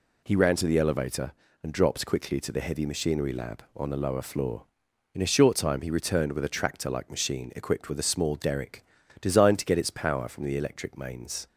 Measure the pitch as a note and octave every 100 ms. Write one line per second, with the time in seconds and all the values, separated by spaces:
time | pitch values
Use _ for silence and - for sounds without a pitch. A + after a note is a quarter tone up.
0 | _ _ - G2 F2+ F2+ F2 D#2+ D#2 C#2
1 | C2 - C2+ - _ _ D#2+ D#2 E2+ -
2 | - D#2+ - C#2+ - - D#2+ D2+ D2 D2
3 | E2+ D#2 C#2 B1 A#1 A1 - - D2 C#2
4 | C#2+ C2 - D2 C2 A1 - _ _ _
5 | _ F#2+ F#2 - C#3 - D#2+ C#2 D#2 D#2+
6 | - F2+ D2+ C#2+ C#2 - - - - B1+
7 | - C#2+ - C2 B1 B1+ - F2 - D2
8 | - - D#2+ D2 D#2 C#2 C2 - _ _
9 | _ - G2 F#2+ G2+ G#2 - E2+ - -
10 | D#2+ C#2 A#1+ - C#2+ C#2 C#2+ - - -
11 | C2 B1 A#1+ - -